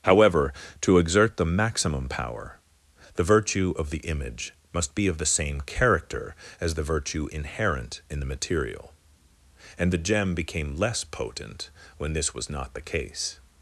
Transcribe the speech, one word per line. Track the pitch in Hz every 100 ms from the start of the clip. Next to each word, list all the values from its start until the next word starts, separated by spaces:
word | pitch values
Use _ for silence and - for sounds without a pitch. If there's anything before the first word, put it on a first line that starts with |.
However, | - 98 104 85 69 - - -
to | - 90
exert | 82 98 110 -
the |
maximum | 82 90 113 - 85 69 64
power, | - 60 60 - - _ _ _ _ -
the | -
virtue | 85 107 107 98 92 -
of | 73
the | 76
image | - 76 60 57 - _ _
must | - -
be | - 98
of | 80
the |
same | - - 73 71
character | - - 127 85 - 57 - - - -
as | 85
the | 78
virtue | 76 78 - 78 76
inherent | 78 76 - 107 69 60 - _
in | 73
the |
material, | 65 67 - 85 58 50 - - _ _ _ _ _ _ - -
and | 87
the | 90
gem | 85 104 95 87
became | 87 82 73 71
less | 110 113
potent | - - 57 - 52 - - - - -
when | 76
this | 78 -
was | - -
not | 73 65
the | -
case. | - 80 53 - - - _ _